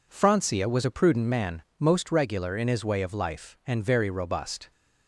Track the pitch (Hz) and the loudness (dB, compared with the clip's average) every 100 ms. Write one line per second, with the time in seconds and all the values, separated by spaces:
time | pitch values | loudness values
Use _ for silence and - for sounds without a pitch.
0 | _ - 202 208 - 101 98 123 131 - | _ 2 4 4 2 -2 0 0 -2 2
1 | 180 117 117 123 95 85 _ _ 151 180 | 4 4 0 -2 -4 -6 _ _ 0 2
2 | - 160 123 101 90 101 120 120 107 101 | 2 0 0 -2 -2 -2 0 0 0 -2
3 | 92 101 87 - - - - 117 101 123 | -2 -2 -4 -6 -14 -14 -6 -4 0 0
4 | 101 92 87 87 71 - - _ _ _ | 0 -4 -4 -4 -6 -12 -14 _ _ _